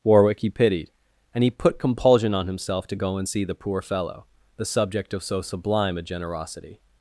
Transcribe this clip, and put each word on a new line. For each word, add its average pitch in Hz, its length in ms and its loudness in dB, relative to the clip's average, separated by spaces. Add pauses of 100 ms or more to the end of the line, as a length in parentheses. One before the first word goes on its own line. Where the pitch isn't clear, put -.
Warwick 104 360 6
he 110 100 -2
pitied, 95 400 0 (440)
and 120 100 2
he 123 80 4
put - 260 0
compulsion 120 560 4
on 92 140 -2
himself 92 400 -4
to 98 80 -8
go 95 240 -2
and 95 100 -4
see 101 200 -2
the 92 100 -6
poor 95 260 -4
fellow, - 440 -6 (320)
the 110 80 -6
subject 104 480 -2
of 98 100 -6
so 95 180 -4
sublime 98 560 -2
a 85 60 -6
generosity. 85 800 -10 (200)